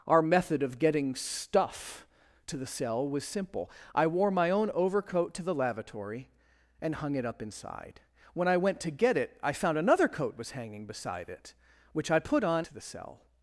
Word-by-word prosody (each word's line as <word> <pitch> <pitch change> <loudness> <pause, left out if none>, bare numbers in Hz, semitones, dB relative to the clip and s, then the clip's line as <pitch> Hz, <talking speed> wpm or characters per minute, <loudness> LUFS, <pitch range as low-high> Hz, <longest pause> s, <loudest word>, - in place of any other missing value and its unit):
Our 165 +1 +8
method 160 -2 +3
of 125 -3 -3
getting 150 -5 +2
stuff - - -1 0.4
to - - -6
the 130 - -7
cell 125 +1 -2
was 140 -1 -3
simple. 195 +3 -5 0.2
I 160 - +5
wore 190 +5 +3
my 175 -2 +3
own 210 +3 +2
overcoat 185 -1 +1
to 185 - -6
the 185 +1 -1
lavatory, 115 -2 -4 0.5
and 160 0 -2
hung 145 0 -3
it 130 -2 -2
up 115 -1 -6
inside. 105 -3 -12 0.3
When 180 +2 0
I 180 0 +6
went 190 +1 +1
to 165 - -3
get 240 - +3
it, 470 -1 -2
I - - +1
found 165 -5 +1
another 315 - +6
coat - - -5
was 115 0 -9
hanging 110 -5 -11
beside 110 0 -8
it, - - -15 0.4
which 155 +1 -3
I 160 - +6
put 295 - +1
on 165 0 +1
to - - -15
the - - -15
cell. - - -13
160 Hz, 195 wpm, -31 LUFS, 130-185 Hz, 0.5 s, Our